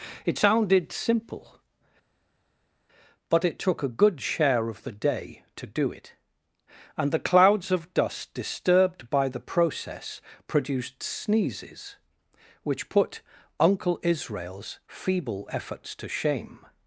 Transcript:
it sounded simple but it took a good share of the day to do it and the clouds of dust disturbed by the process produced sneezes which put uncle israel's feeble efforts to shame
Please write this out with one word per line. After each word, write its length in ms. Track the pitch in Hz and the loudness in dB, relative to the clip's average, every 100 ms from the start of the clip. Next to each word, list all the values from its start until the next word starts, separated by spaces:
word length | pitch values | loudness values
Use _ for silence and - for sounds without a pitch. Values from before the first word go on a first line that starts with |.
| - - | -16 -4
it 140 | - 139 | -4 2
sounded 560 | 208 226 202 190 151 | 4 4 4 2 2
simple 680 | - - 233 - 85 - _ _ _ _ _ _ _ _ _ _ _ _ _ _ _ _ _ _ | -4 0 0 -2 -14 -14 _ _ _ _ _ _ _ _ _ _ _ _ _ _ _ _ _ _
but 140 | 165 | 2
it 160 | 175 - | 2 0
took 220 | - - | -2 0
a 60 | 135 | -4
good 340 | 117 208 156 | 4 2 4
share 480 | - - 143 123 113 | -8 2 2 2 0
of 140 | 107 | -6
the 80 | - | -12
day 520 | 104 147 113 - 117 _ - | -2 -2 -2 -8 -16 _ -14
to 100 | 107 | -8
do 260 | 151 135 | -2 -2
it 220 | - - _ _ _ _ _ _ - - - | -4 -18 _ _ _ _ _ _ -20 -12 -4
and 160 | 143 | 0
the 80 | 151 | -2
clouds 520 | - 180 190 208 - | 4 6 6 4 0
of 220 | 185 156 | -4 0
dust 400 | - 113 - - | 0 0 -4 -10
disturbed 760 | - - - - 180 185 - - | -8 -8 -4 2 4 4 0 -2
by 180 | 139 135 | 0 0
the 120 | 123 | -4
process 840 | - - 170 - - 76 - - - - - | -2 2 2 0 -10 -10 -12 -16 -20 -20 -2
produced 560 | 151 131 131 120 _ | -2 0 -4 -4 _
sneezes 920 | - - - 220 165 110 - - - - _ _ _ _ _ _ 151 | -10 -8 0 0 0 -4 -14 -16 -18 -20 _ _ _ _ _ _ -6
which 220 | 131 - | -4 0
put 320 | 202 220 - _ - _ _ | 2 2 -4 _ -20 _ _
uncle 380 | 170 196 180 170 | 4 4 0 0
israel's 760 | 170 165 - 101 87 98 - - _ | 0 0 -4 -8 -8 -10 -12 -16 _
feeble 600 | - - 185 123 98 - | -6 -2 0 -2 -6 -4
efforts 460 | 131 - - - - | -6 -6 -10 -10 -12
to 120 | 98 | -10
shame 580 | - 151 139 90 85 - _ | -2 -2 -2 -6 -18 -20 _